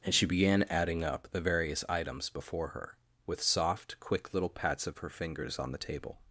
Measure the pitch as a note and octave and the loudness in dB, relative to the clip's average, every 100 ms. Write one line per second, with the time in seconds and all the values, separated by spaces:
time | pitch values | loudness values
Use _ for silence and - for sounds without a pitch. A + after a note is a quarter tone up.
0 | - - F2 F2+ G2 G2 - F2 E2+ E2 | 4 4 4 6 6 6 4 2 2 0
1 | D#2+ C2+ - F2+ F2 E2+ E2 - - E2+ | 0 -4 -4 -2 2 2 2 -2 -2 -2
2 | E2 - - - - E2 D#2 - - - | -2 -6 -6 -8 -6 -4 -4 -6 -10 -14
3 | _ _ - - - - E2+ G#2+ - - | _ _ -6 -2 2 2 2 0 -6 -14
4 | - F#2+ - F#2+ F2+ - D#2+ C#2+ - - | -2 -2 0 -2 -2 0 0 0 -4 -6
5 | E2 - E2 D2+ - - C2 B1+ - C#2+ | -10 -6 -6 -4 -6 -4 -4 -4 -6 -6
6 | - - - | -6 -12 -18